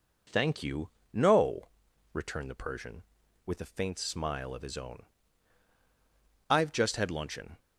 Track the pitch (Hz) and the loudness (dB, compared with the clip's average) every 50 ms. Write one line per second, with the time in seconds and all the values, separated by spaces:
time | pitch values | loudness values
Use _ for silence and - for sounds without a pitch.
0 | _ _ _ _ _ - - 110 131 160 147 - - 69 67 76 78 - _ _ | _ _ _ _ _ -2 0 2 2 2 0 0 -4 -4 -2 -4 -4 -6 _ _
1 | _ _ - 104 139 190 214 190 80 67 53 50 - _ _ _ _ _ _ _ | _ _ 0 4 6 8 8 8 6 4 0 -6 -10 _ _ _ _ _ _ _
2 | _ _ _ 78 - - - 78 69 65 65 - - - 65 - - - 53 - | _ _ _ -6 -6 -4 -6 -6 -6 -6 -10 -8 -6 -6 -6 -6 -8 -12 -14 -14
3 | - _ _ _ _ _ _ _ _ - 90 - 82 - _ - 95 95 90 - | -18 _ _ _ _ _ _ _ _ -6 -4 -4 -6 -10 _ -4 -4 -4 -2 -4
4 | - - - 85 78 78 71 67 65 65 65 62 62 67 65 67 64 62 60 - | -6 -6 -4 -2 -2 -2 -2 -4 -6 -8 -8 -8 -8 -8 -8 -8 -8 -10 -12 -14
5 | - _ _ _ _ _ _ _ _ _ _ _ _ _ _ _ _ _ _ _ | -18 _ _ _ _ _ _ _ _ _ _ _ _ _ _ _ _ _ _ _
6 | _ _ _ _ _ _ _ _ _ _ 135 156 160 151 - - 113 110 - - | _ _ _ _ _ _ _ _ _ _ 4 4 4 2 2 2 2 2 2 0
7 | 104 92 82 78 78 78 - - 50 - 85 - _ _ _ | 0 0 0 -4 -4 -6 -8 -12 -12 -14 -18 -20 _ _ _